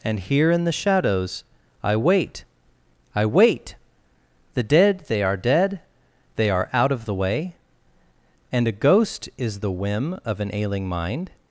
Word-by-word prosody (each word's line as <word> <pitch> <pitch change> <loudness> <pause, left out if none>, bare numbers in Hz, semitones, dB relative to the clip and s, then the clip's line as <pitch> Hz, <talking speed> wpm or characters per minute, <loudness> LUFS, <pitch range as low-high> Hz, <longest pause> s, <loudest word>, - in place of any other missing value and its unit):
And 110 -2 -2
here 140 - +2
in 170 0 +2
the 170 - +1
shadows 155 - 0 0.4
I 105 +2 +1
wait, 175 - +1 0.7
I 105 +1 +2
wait! 110 - +3 0.8
The 125 - -1
dead 185 - +4
they 105 -3 0
are 95 +1 +1
dead, 175 - +1 0.6
they 110 -1 +1
are 95 -2 0
out 135 - +3
of 120 -5 -3
the 105 - -3
way? 105 - -2 1.0
And 120 -2 +1
a - - +2
ghost 195 - +2
is 110 -5 -4
the 100 -1 -3
whim 105 - -3
of 110 -3 -4
an 100 -1 -4
ailing 100 -2 -3
mind? 90 - -5
110 Hz, 155 wpm, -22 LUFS, 100-170 Hz, 1.0 s, dead